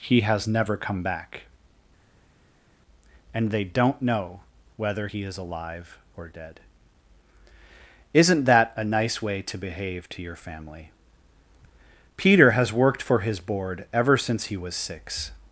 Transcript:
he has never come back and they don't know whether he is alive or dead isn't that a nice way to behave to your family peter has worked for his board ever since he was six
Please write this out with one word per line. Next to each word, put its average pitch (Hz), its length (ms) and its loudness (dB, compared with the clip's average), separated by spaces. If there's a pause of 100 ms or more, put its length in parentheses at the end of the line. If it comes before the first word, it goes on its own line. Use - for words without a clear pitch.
he 120 200 4
has 104 260 0
never 110 300 0
come 95 260 -6
back 87 420 -8 (1900)
and 110 200 -2
they 104 100 -2
don't 127 400 0
know 95 380 -2 (360)
whether 104 300 -4
he 104 200 -6
is 95 120 -8
alive 85 500 -10 (300)
or 85 180 -14
dead 80 260 -18 (1500)
isn't 165 320 6
that 117 280 6
a 110 120 -6
nice 110 360 -2
way 101 260 -4
to 95 100 -10
behave 92 500 -8
to - 140 -14
your 85 160 -12
family 78 540 -16 (1200)
peter 180 360 8
has 113 200 0
worked 127 300 2
for 117 180 2
his 104 180 -2
board 92 540 -6
ever 120 240 4
since 117 300 -4
he 101 100 -6
was 87 200 -10
six - 560 -10 (200)